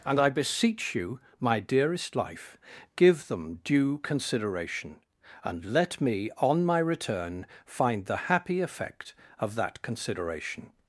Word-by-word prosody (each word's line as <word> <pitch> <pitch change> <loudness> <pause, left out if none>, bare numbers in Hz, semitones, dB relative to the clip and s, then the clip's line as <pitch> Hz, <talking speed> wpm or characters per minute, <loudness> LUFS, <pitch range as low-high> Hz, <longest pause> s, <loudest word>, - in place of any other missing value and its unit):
And 140 +1 +2
I 140 0 +7
beseech 215 - +1
you, 120 +9 -4 0.2
my 115 -3 +3
dearest 135 - +1
life, - - -5 0.4
give 180 -3 +7
them 85 0 -7
due 140 0 +3
consideration: 105 - -3 0.4
and 85 -1 -6
let 175 +3 +1
me 110 -6 0
on 170 +4 +4
my 170 -1 +4
return 90 - -2 0.2
find 120 -8 0
the - - -1
happy 180 +1 +2
effect 175 - -6 0.2
of 110 -1 -3
that 115 - -3
consideration. 90 - -5
135 Hz, 130 wpm, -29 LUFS, 100-165 Hz, 0.4 s, I